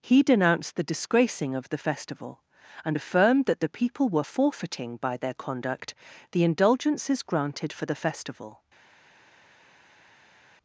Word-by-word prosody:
He 265 +3 +6
denounced 185 - +4
the 175 - -1
disgracing 165 - +1
of 130 0 -7
the 155 - -3
festival - - -7 0.4
and 155 -1 -1
affirmed 210 - +4
that - - +1
the 160 - -1
people 245 - -1
were 150 -6 +1
forfeiting 150 - -2
by 125 0 -4
their 130 0 -5
conduct 130 -1 -7 0.4
the 175 - +2
indulgences 250 - +2
granted 150 -1 -3
for 155 - -7
the 155 - -2
festival. 140 -8 -7
165 Hz, 130 wpm, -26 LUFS, -, 0.4 s, He